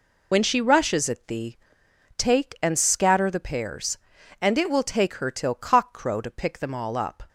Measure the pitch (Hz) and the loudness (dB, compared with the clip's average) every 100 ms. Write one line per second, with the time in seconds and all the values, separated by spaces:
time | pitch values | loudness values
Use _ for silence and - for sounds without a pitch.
0 | _ _ _ 196 214 247 233 294 302 160 | _ _ _ 0 2 0 4 4 4 -2
1 | 135 117 - 113 113 - _ _ _ _ | -2 -6 -6 -6 -6 -12 _ _ _ _
2 | _ - 240 254 285 - 170 160 - - | _ -4 2 2 0 -4 -2 0 0 2
3 | 190 190 196 180 - 135 107 69 - - | 4 4 2 -2 -6 -6 -6 -8 -8 -10
4 | _ _ - - 190 233 349 277 - 233 | _ _ -20 -2 0 0 2 0 0 0
5 | 190 - 131 - 139 123 - 247 - - | 0 0 -6 -4 -4 -4 2 2 2 -8
6 | 127 107 117 - 175 - 139 127 113 123 | -4 -4 -6 -6 -6 -6 -8 -6 -4 -4
7 | 92 - - | -6 -8 -20